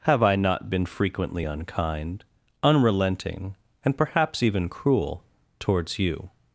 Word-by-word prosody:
"Have 145 -7 +5
I 100 -2 +6
not 95 -2 0
been 90 -1 0
frequently 90 -1 -3
unkind, 80 +3 -5 0.4
unrelenting, 95 -7 +2 0.3
and 135 +1 +1
perhaps 155 -2 +1
even 100 -7 +2
cruel, 135 +9 0 0.3
towards 90 -2 -1
you? 90 -5 -2
95 Hz, 120 wpm, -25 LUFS, 90-115 Hz, 0.4 s, I